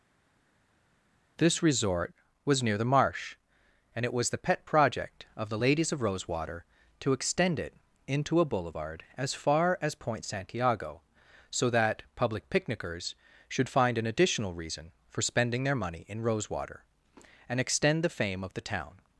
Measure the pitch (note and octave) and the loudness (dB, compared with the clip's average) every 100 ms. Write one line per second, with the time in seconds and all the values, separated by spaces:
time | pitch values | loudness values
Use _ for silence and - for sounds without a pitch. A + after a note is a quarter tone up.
0 | _ _ _ _ _ _ _ _ _ _ | _ _ _ _ _ _ _ _ _ _
1 | _ _ _ - E3 - E3 A#2+ G#2 F2 | _ _ _ 2 2 4 4 4 2 0
2 | F2 _ _ _ - C3+ A#2+ G#2 A#2+ C3+ | -2 _ _ _ 0 2 2 2 4 4
3 | G2+ - - - _ _ _ _ _ A2+ | 4 0 -14 -16 _ _ _ _ _ -6
4 | A#2 A#2+ A#2+ A2+ - F3+ - D3+ C#3 - | -2 -2 -2 -2 0 -2 2 4 4 2
5 | - _ - - G#2+ A2 B2 D3+ D#3 D3+ | -8 _ -18 -8 -6 2 4 4 0 0
6 | A2 F#2+ - E2 D#2+ E2+ - _ _ _ | -2 -2 -4 -6 -6 -10 -14 _ _ _
7 | C#3 C3 - - F3+ B2+ D#2 _ _ _ | -2 0 0 0 0 0 -6 _ _ _
8 | - C#3 D3 E3 D#3+ G2+ E2+ D#2+ D#2 D#2+ | -4 -4 2 2 2 0 -4 -6 -8 -10
9 | - - C3+ - D3 D3 F3 F#3 D3+ - | -14 -8 -6 -2 2 4 2 0 -4 -4
10 | - G#2+ - G2+ F2+ A#2 B2+ A2 D2+ D#2 | -6 -6 -6 -8 -8 0 0 0 -4 -12
11 | _ _ _ - _ - B2+ A#2 A2 - | _ _ _ -20 _ -2 2 4 2 0
12 | - - A#2 G#2+ _ F#3+ - A2 F2+ E2+ | -10 -2 -2 -2 _ -2 -2 -8 -6 -8
13 | - - _ - _ - B2+ C3+ B2 A2+ | -10 -12 _ -20 _ -2 2 4 4 2
14 | A2+ A2 F3+ - G2+ E2+ D#2+ D2 D#2+ _ | -2 2 2 2 -4 -6 -8 -10 -12 _
15 | _ - - A#2+ A#2+ A#2+ C3+ C#3 G#2 E2 | _ -4 0 0 0 0 0 -2 -2 -6
16 | - G#2 A2+ A2 G2+ D2 C#2 - _ _ | -10 -4 -2 -2 -4 -6 -8 -12 _ _
17 | _ - - - - B2 B2+ - D3 D#3+ | _ -20 -20 -20 -6 -4 -2 2 4 4
18 | E3 - G#2 F#2 F#2+ - - G2 C#2+ - | 0 0 -2 -2 -6 -8 -6 -6 -6 -16
19 | _ | _